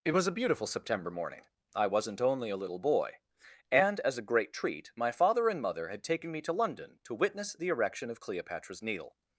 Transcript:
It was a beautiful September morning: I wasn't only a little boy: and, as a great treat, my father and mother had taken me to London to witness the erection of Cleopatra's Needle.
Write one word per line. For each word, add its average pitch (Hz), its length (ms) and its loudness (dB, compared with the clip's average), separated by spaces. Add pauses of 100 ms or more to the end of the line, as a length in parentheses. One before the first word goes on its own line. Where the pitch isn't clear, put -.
It 160 100 2
was 180 160 4
a 185 40 0
beautiful 180 340 0
September 95 440 -2
morning: 82 320 -6 (340)
I 104 100 2
wasn't 107 360 0
only 127 280 2
a 98 60 -2
little 92 240 -6
boy: 95 360 2 (540)
and, 196 300 4
as 131 180 0
a 117 40 -6
great 110 320 2
treat, 80 420 -4
my 117 160 0
father 226 380 4
and 185 100 -2
mother 82 300 -2
had 101 140 -10
taken 165 280 -2
me 156 100 -4
to 165 120 -4
London 202 500 -2
to 123 100 -8
witness 196 440 0
the 175 120 -4
erection 117 420 0
of 113 100 -8
Cleopatra's 92 640 -8
Needle. 90 320 -6 (240)